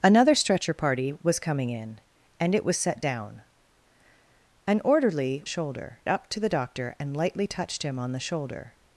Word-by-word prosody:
Another 235 +10 +9
stretcher 190 - +3
party 135 -3 0
was 170 0 +2
coming 140 -6 -2
in, 110 -2 -8 0.4
and 170 +4 +3
it 215 - +1
was 180 - +2
set 175 -2 -1
down. 120 -8 -4 1.2
An 205 +2 +3
orderly 155 - +3
shoulder 140 -7 -6
up 190 - 0
to 215 - -3
the 220 0 +1
doctor 125 -5 -3
and 140 0 -6
lightly 185 +5 -1
touched 180 -2 -5
him 140 -4 -4
on 125 0 -4
the 130 - -5
shoulder. 150 -1 -6
155 Hz, 165 wpm, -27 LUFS, 130-190 Hz, 1.2 s, Another